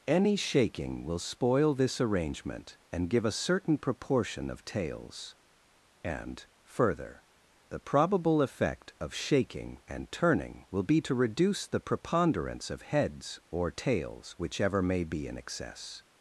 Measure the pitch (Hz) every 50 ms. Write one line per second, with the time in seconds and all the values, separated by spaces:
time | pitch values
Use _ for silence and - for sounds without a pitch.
0 | _ - 147 180 196 214 208 185 - - - 143 117 92 - - 71 65 65 60
1 | 62 76 85 87 - - - _ 131 123 127 139 151 151 143 127 131 120 - -
2 | 131 110 104 90 82 73 67 - - 69 58 55 - - - _ _ _ - 85
3 | 90 85 113 117 104 110 98 - - - 180 196 - - 156 131 - 143 120 _
4 | - - 139 123 98 - - - 69 65 62 - _ - - 110 87 73 58 58
5 | 58 - - - - - - _ _ _ _ _ _ _ _ _ _ _ _ _
6 | - 87 76 60 57 64 64 - - _ _ _ _ - - - 127 104 78 69
7 | 64 58 64 - _ _ _ _ _ _ _ _ _ _ - 76 _ - - 139
8 | 156 180 208 185 160 165 160 151 139 120 - - 107 78 65 - - - - _
9 | - 76 - - - - 156 135 107 - - - 58 60 62 62 _ - 69 65
10 | - - - - 170 170 143 90 65 60 58 57 - _ - 95 95 - 151 160
11 | - - 139 120 127 113 107 - 170 202 190 - - - - 104 - - 120 -
12 | - - - 165 175 170 131 85 69 64 60 62 - - - 65 - - - 147
13 | 123 80 73 69 - - - - _ _ - 87 87 82 - - - 143 123 87
14 | 67 57 57 60 - - - - 87 80 - - 104 98 92 98 92 90 92 90
15 | 87 80 82 78 71 60 62 60 - - - - 62 58 - - - - - -
16 | _ _ _ _